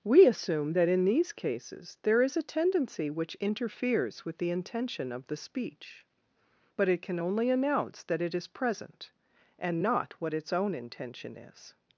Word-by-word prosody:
We 300 - +11
assume 160 -9 +1
that 175 -1 +5
in 185 0 +4
these 320 - +3
cases 425 - -7
there 220 +3 +5
is 265 +2 +2
a 330 - +2
tendency 315 - 0
which 165 +2 -4
interferes 225 +3 -1
with 165 -1 -8
the 175 - 0
intention 180 - -4
of 125 +2 -9
the 150 - -5
speech. 245 - -9 0.7
But 200 -2 +3
it 180 -2 +3
can 180 -1 -4
only 205 +8 +1
announce 270 +2 +1
that 170 -1 -1
it 175 0 -2
is 175 -1 -3
present, 235 -5 -5 0.5
and 175 0 -1
not 240 +4 +1
what 160 -1 -3
its 155 +2 -5
own 190 +1 +1
intention 120 -1 -10
is. - - -19
185 Hz, 170 wpm, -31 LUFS, 165-245 Hz, 0.7 s, We